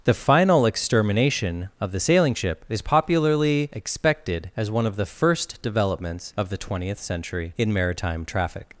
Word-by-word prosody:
The - - +5
final 175 -6 +5
extermination 105 -5 +1
of 105 -3 -4
the 95 - -4
sailing 160 - +4
ship 95 -6 -4
is 110 -2 -4
popularly 150 - +2
expected 110 - -2
as 110 -1 -3
one 115 0 +1
of 105 - -5
the 100 -1 -2
first 165 - 0
developments 95 - -3
of 105 -3 -3
the 100 - -5
twentieth 95 +1 -6
century 85 -1 -6
in 115 -2 0
maritime 90 -3 -2
traffic. - - -4
105 Hz, 155 wpm, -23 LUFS, 90-145 Hz, -, The